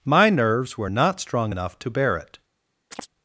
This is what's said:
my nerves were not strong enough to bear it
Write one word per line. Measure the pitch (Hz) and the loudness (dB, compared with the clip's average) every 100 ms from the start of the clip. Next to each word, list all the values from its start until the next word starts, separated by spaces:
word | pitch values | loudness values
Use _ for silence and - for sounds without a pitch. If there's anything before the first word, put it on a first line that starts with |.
my | 135 160 214 | 2 4 4
nerves | 170 113 113 127 - | 4 2 0 -4 -6
were | 98 | -4
not | 107 165 185 | 2 0 0
strong | - 123 110 | -4 -2 -2
enough | 92 90 - | -4 -6 -8
to | 120 | -8
bear | 127 135 85 | -2 -2 -2
it | - - _ _ _ _ _ - - _ | -6 -20 _ _ _ _ _ -18 -18 _